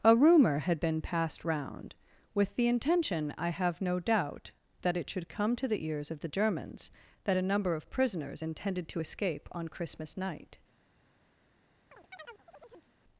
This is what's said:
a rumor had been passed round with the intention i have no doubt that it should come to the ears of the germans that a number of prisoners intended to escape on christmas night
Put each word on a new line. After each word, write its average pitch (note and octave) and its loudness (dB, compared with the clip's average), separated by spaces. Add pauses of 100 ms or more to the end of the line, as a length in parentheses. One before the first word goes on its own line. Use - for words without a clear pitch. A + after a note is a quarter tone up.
a A3+ 10
rumor A#3+ 8
had E3 0
been D#3+ 0
passed E3 -2
round D3+ -4 (400)
with G3+ 0
the A#3+ 2
intention A#3+ 0
i E3+ -2
have F3 -2
no F3+ 0
doubt F3 -2 (320)
that F3 0
it - -4
should E3+ -6
come A3 0
to C4+ -4
the A3 -2
ears D3+ -4
of D3+ -6
the D#3+ -6
germans E3+ -2 (360)
that F#3 2
a F#3 2
number F#3+ 0
of - -10
prisoners F#3 -2
intended E3 -4
to E3+ -4
escape E3 -4
on E3 -8
christmas - -8
night F#3 -10 (2500)